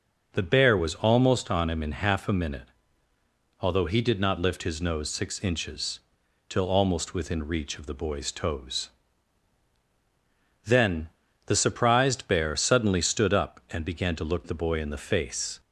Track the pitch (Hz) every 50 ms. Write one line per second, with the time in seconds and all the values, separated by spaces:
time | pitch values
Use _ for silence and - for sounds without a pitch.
0 | _ _ _ _ _ _ - 107 95 82 131 131 135 127 110 92 82 80 - -
1 | - 110 117 123 127 127 127 117 - - 101 85 85 82 85 80 78 76 76 -
2 | 104 104 98 95 - - 104 90 85 78 69 67 - _ _ _ _ _ _ _
3 | _ _ _ _ _ _ _ _ _ _ _ _ - 92 87 95 87 78 98 120
4 | 113 120 113 95 101 98 95 85 87 92 85 - - 92 80 78 87 87 82 76
5 | 76 - - - 104 87 - - - 92 85 80 - - 76 - - - - -
6 | _ _ _ _ _ _ _ _ _ _ - 101 92 90 92 98 98 95 87 80
7 | - - - 92 82 - 90 80 76 76 85 80 73 - - - 73 73 73 71
8 | 80 78 73 71 71 - - - - 85 73 67 67 65 - - - - _ _
9 | _ _ _ _ _ _ _ _ _ _ _ _ _ _ _ _ _ _ _ _
10 | _ _ _ _ _ _ _ _ _ _ _ _ _ 107 113 123 117 101 87 80
11 | 82 - _ _ _ _ _ _ _ - 104 - - 117 - - 123 117 120 123
12 | 131 139 120 - - - 101 82 78 78 76 - - - 127 123 110 104 95 90
13 | 82 - - - 110 92 98 95 78 - - - _ _ - 87 78 95 87 -
14 | 95 90 82 78 80 78 87 85 - - 87 80 85 82 82 80 76 73 71 71
15 | - - 110 90 71 64 - - - - - - _ _